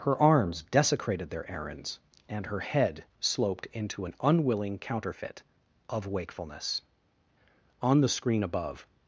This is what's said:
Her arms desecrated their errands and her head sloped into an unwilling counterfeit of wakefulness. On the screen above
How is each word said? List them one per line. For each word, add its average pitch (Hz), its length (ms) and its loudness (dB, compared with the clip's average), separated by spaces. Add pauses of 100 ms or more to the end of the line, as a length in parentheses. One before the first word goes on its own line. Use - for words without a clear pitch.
Her 139 180 0
arms 139 520 6
desecrated 113 580 2
their 82 200 -8
errands 76 500 -10 (280)
and 107 200 -6
her 101 140 -4
head 110 420 0 (160)
sloped - 480 -2
into 104 380 -6
an 87 100 -6 (100)
unwilling 120 540 2
counterfeit - 640 -6 (480)
of 107 180 -4
wakefulness. 85 760 -6 (1000)
On 131 180 6
the 135 100 4
screen 113 340 0
above 87 440 -4 (220)